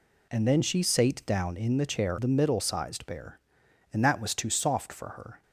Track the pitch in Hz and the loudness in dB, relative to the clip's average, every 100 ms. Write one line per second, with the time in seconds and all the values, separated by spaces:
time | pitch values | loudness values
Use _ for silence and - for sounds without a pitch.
0 | _ _ _ 117 110 147 - 185 175 - | _ _ _ 0 4 4 2 0 2 4
1 | 120 - - 101 90 87 113 131 143 - | 2 2 -2 0 0 -2 0 0 0 0
2 | 98 87 120 135 151 107 - 90 69 - | 0 0 2 2 4 2 0 -4 -6 -8
3 | - 78 60 - _ _ _ _ _ 110 | -10 -10 -12 -18 _ _ _ _ _ 2
4 | 131 113 110 - 113 - - 113 - - | 2 2 -4 -4 -2 -2 0 0 -4 -12
5 | - - - - _ | -12 -12 -16 -18 _